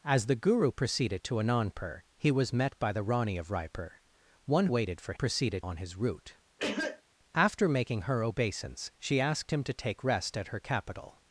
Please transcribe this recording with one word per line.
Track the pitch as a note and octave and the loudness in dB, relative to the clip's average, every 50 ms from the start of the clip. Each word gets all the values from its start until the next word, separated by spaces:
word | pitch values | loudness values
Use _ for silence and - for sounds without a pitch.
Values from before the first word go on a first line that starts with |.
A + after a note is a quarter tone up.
| - | 4
As | D3 C#3 C3 G#2 | 4 4 4 4
the | A#2+ C3+ | 2 0
Guru | A2+ - F#3 A#3 A#3+ F3 B2+ | 2 4 4 4 6 4 2
proceeded | - - C3+ A2 - - B2+ G#2 G2 F#2 - | 2 0 -2 -2 0 0 0 0 0 -4 -4
to | - B2+ | -2 0
Anandpur | A2 G#2+ A2+ B2 A#2+ A2 F#2+ - - - E2+ - E2 - _ _ | 2 2 4 4 2 2 0 -2 -6 -8 -8 -8 -12 -16 _ _
he | _ - D3+ | _ 2 4
was | C3+ C3+ C3 - - | 4 4 2 2 2
met | A#2+ C3 C3+ - _ | 0 0 0 -2 _
by | A#2 G#2+ | -2 0
the | G2+ G#2+ G2+ | 0 0 0
Rani | G#2 A#2+ A#2+ A#2 G#2+ F#2+ | 2 2 2 2 0 -2
of | F2 E2 E2 | -4 -4 -2
Raipur, | G2+ F2 D#2+ D#2+ - - E2+ D#2+ - - _ _ _ _ _ _ _ _ _ | -4 -4 -4 -6 -8 -10 -10 -10 -12 -20 _ _ _ _ _ _ _ _ _
one | - C#3 E3+ G3 | 0 2 4 4
waited | F3+ B2 A#2+ A2 F#2 F2 - | 4 2 2 0 0 -4 -6
for | - - | -6 -10
proceeded | F2+ - - A#2 - - C#3 A2 G2 F#2 | -4 -2 -2 -2 0 0 0 0 0 -2
on | - F#2 E2+ D#2+ | -4 -6 -6 -6
his | F#2 E2+ F2+ | -8 -10 -4
route. | F#2 A#2 B2 E2 - _ - - _ _ _ _ _ - - - - D#4 - - - _ _ _ _ _ _ - | -2 -2 -2 -2 -4 _ -20 -20 _ _ _ _ _ -4 -2 -2 -2 -4 -4 -6 -10 _ _ _ _ _ _ 2
After | E3 F3 G#3 - - G#3 E3+ | 2 2 2 4 2 2 4
making | C#3+ B2+ A#2+ - B2 G#2+ | 4 2 0 0 -2 -2
her | F2+ C3+ C3+ A#2 | 0 0 0 0
obeisance | A2+ A#2 G#2 - A#2+ G#2 - - - C2 B1+ - - - _ _ | 0 0 0 0 0 0 0 -4 -10 -10 -10 -10 -14 -14 _ _
she | - - C#3+ C3 | -2 0 2 2
asked | C3 D3 D3+ - - - | 2 2 -2 -2 -2 -2
him | D#3+ D3 | -2 -2
to | C3+ - | 0 -2
take | B2+ - - A#2+ G2 - | -6 -4 -2 -4 -4 0
rest | - C3 A#2+ G2 - - - | 0 0 0 0 0 -4 -6
at | A2 F#2+ - | -6 -6 -4
her | - G#2+ | -8 -10
capital. | - - C#3 G#2 - - F#2+ - B1 - - _ _ _ | -4 -2 -2 -2 -2 -4 -12 -12 -12 -16 -20 _ _ _